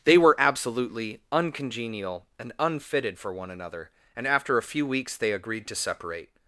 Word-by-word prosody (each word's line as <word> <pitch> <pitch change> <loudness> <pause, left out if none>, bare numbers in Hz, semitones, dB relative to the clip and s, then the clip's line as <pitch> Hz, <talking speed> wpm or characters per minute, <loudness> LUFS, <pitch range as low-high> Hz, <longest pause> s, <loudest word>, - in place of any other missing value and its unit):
They 160 +3 +10
were 165 -3 +9
absolutely 120 -5 +1
uncongenial 115 - -3
and 120 - -11
unfitted 155 -1 -1
for - - -7
one 95 0 -10
another, 90 -2 -11 0.2
and - - -7
after 140 -2 +3
a 115 - +2
few 150 -1 -2
weeks, 130 -1 -2
they 105 - +1
agreed 110 +2 -5
to - - -8
separate. - - -4
120 Hz, 165 wpm, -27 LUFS, 105-145 Hz, 0.2 s, They